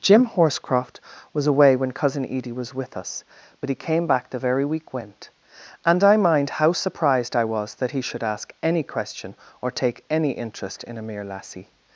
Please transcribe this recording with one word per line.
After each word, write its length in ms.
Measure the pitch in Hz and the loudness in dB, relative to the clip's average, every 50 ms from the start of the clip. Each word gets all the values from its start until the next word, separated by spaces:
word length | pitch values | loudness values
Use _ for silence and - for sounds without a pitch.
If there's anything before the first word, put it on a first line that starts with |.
Jim 240 | - - 196 233 254 | 6 6 6 6 6
Horscroft 720 | 226 - 185 165 151 - - - - 135 123 127 - _ - _ - - - - _ | 4 4 2 2 2 2 -4 -4 0 0 0 0 -2 _ -20 _ -20 -20 -20 -20 _
was 140 | _ 151 139 | _ 0 0
away 300 | 147 139 139 147 139 131 | 2 6 8 8 8 8
when 160 | 127 131 131 | 4 0 -4
Cousin 340 | 127 - 151 139 135 143 135 | -2 0 -2 0 0 -2 -6
Edie 260 | - 127 131 120 120 | -4 -6 -6 -6 -6
was 220 | 117 127 123 - - | -8 -8 -8 -6 -6
with 240 | 131 127 - - | -8 -8 -6 -8
us, 260 | 98 92 - - - - _ - - - - _ _ | -10 -10 -10 -12 -14 -16 _ -20 -20 -20 -20 _ _
but 100 | - 139 | -4 -4
he 60 | 135 | -4
came 320 | _ - - 160 165 175 | _ -2 -2 -2 0 2
back 220 | 156 135 123 - _ | 0 0 -2 -2 _
the 100 | - 120 | -8 -4
very 260 | 131 123 127 135 139 | -2 0 0 0 0
week 280 | 147 156 160 _ - - | -2 -2 -6 _ -8 -8
went; 360 | 127 104 104 101 _ - - _ _ _ _ - - - - - _ _ | -8 -8 -10 -16 _ -20 -20 _ _ _ _ -20 -20 -20 -20 -20 _ _
and 180 | 170 175 180 196 | 2 4 6 6
I 140 | 202 214 | 6 6
mind 340 | 220 202 175 160 147 143 147 | 6 4 4 4 2 2 0
how 200 | - - 156 160 | 0 2 2 2
surprised 640 | 180 - - 190 - - 165 143 135 127 120 - - | 2 0 -4 -6 -4 0 2 2 2 2 0 0 0
I 100 | 123 117 | 0 0
was 300 | 110 113 110 104 107 - | 0 -2 -4 -4 -6 -4
that 160 | _ 127 120 | _ -4 -2
he 100 | - 135 | -2 -4
should 220 | 123 - - 113 117 | -6 -4 -6 -4 -4
ask 280 | 110 107 104 - - - _ - | -4 -4 -6 -8 -16 -12 _ -2
any 180 | 165 170 165 | 0 0 0
question 540 | 143 - - 117 104 - - - - 95 - _ - - - _ | -2 -4 -6 -6 -6 -6 -10 -12 -12 -14 -14 _ -20 -20 -16 _
or 80 | - 127 | -8 -6
take 340 | - - 131 123 120 - _ _ | -4 -2 -2 -2 -2 -4 _ _
any 220 | 156 160 160 143 | -2 0 0 0
interest 520 | - - 120 113 - - - 95 - - - | -2 -4 -8 -8 -8 -10 -10 -10 -10 -12 -14
in 120 | - 120 | -12 -10
a 60 | 113 110 | -10 -10
mere 200 | 110 107 104 101 | -8 -8 -8 -8
lassie. 460 | 98 98 95 - - - 92 95 _ _ _ _ _ _ | -8 -10 -12 -12 -14 -16 -16 -16 _ _ _ _ _ _